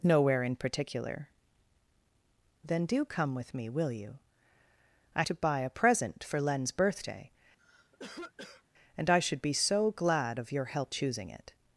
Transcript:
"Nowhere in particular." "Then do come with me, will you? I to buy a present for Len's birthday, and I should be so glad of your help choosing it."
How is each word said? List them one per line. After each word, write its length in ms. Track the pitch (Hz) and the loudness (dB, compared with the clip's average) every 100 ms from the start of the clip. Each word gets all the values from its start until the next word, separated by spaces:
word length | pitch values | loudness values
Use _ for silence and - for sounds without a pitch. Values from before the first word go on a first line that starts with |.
"Nowhere 380 | 175 156 139 131 | 8 6 6 4
in 140 | 123 | 0
particular." 720 | 127 131 - 143 123 120 - 143 _ _ _ _ _ _ _ _ _ _ _ _ _ | -2 -4 -4 -4 -4 -6 -8 -12 _ _ _ _ _ _ _ _ _ _ _ _ _
"Then 240 | 156 170 170 | -2 0 2
do 180 | 262 | 0
come 300 | 294 - 147 | 0 -2 -2
with 180 | 127 127 | -2 -6
me, 160 | 131 113 | -6 -4
will 220 | 135 156 | -2 -2
you? 260 | 113 104 123 _ _ _ _ _ _ _ _ _ | -4 -10 -16 _ _ _ _ _ _ _ _ _
I 60 | - | -2
to 100 | 160 | -2
buy 240 | 170 160 143 | 0 0 0
a 80 | 131 | -2
present 540 | - 233 233 113 - | 4 4 4 0 -6
for 160 | - 151 | -4 0
Len's 320 | 143 139 127 | 0 0 -2
birthday, 640 | - 196 - - 101 - _ _ _ _ _ _ _ 262 - 349 - - - _ _ _ - | 2 0 0 -10 -12 -16 _ _ _ _ _ _ _ -16 -12 -14 -14 -18 -18 _ _ _ -4
and 120 | 160 | 2
I 100 | 175 | 4
should 220 | - 143 | 2 -2
be 100 | 147 | -2
so 400 | 143 - 202 214 | 0 0 2 2
glad 480 | - 170 160 120 117 | 2 2 2 0 -4
of 140 | 113 | -4
your 120 | 139 | -4
help 300 | 127 151 131 | -2 -4 -4
choosing 400 | - 139 113 92 | -2 -2 -2 -8
it." 220 | 55 - _ _ | -14 -18 _ _